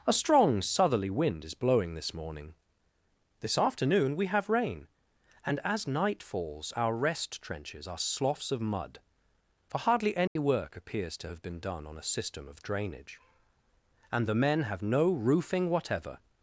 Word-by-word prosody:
A -, -, +6 dB
strong 255 Hz, -, +6 dB
southerly 115 Hz, -, +3 dB
wind 80 Hz, -5 st, 0 dB
is 80 Hz, -, -7 dB
blowing 115 Hz, -7 st, +2 dB
this 80 Hz, -, -4 dB
morning. 80 Hz, -1 st, -11 dB, 0.9 s
This -, -, +1 dB
afternoon 140 Hz, +1 st, +3 dB
we 200 Hz, -, +1 dB
have 205 Hz, +1 st, 0 dB
rain, 220 Hz, -, 0 dB, 0.6 s
and 140 Hz, 0 st, 0 dB
as 205 Hz, -4 st, -1 dB
night 195 Hz, +10 st, 0 dB
falls 75 Hz, -3 st, -6 dB
our" 115 Hz, -1 st, +1 dB
rest 160 Hz, -1 st, -2 dB
trenches" 75 Hz, 0 st, -10 dB
are -, -, -9 dB
sloughs 140 Hz, +1 st, 0 dB
of 130 Hz, -, -1 dB
mud, 95 Hz, -11 st, -5 dB, 0.7 s
for -, -, -2 dB
hardly 230 Hz, -3 st, +2 dB
any 180 Hz, -2 st, 0 dB
work 140 Hz, -8 st, 0 dB
appears -, -, -6 dB
to 85 Hz, -, -10 dB
have 85 Hz, -2 st, -13 dB
been 85 Hz, -2 st, -9 dB
done 85 Hz, -4 st, -7 dB
on 75 Hz, +1 st, -13 dB
a 80 Hz, -, -2 dB
system 70 Hz, -, -4 dB
of 70 Hz, +3 st, -19 dB
drainage 100 Hz, -2 st, -6 dB, 0.9 s
and 120 Hz, -1 st, +1 dB
the 110 Hz, 0 st, 0 dB
men 145 Hz, +6 st, +3 dB
have 100 Hz, -8 st, -5 dB
no 135 Hz, -, +3 dB
roofing 175 Hz, -, +2 dB
whatever. 170 Hz, -1 st, -2 dB
120 Hz, 165 wpm, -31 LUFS, -, 0.9 s, A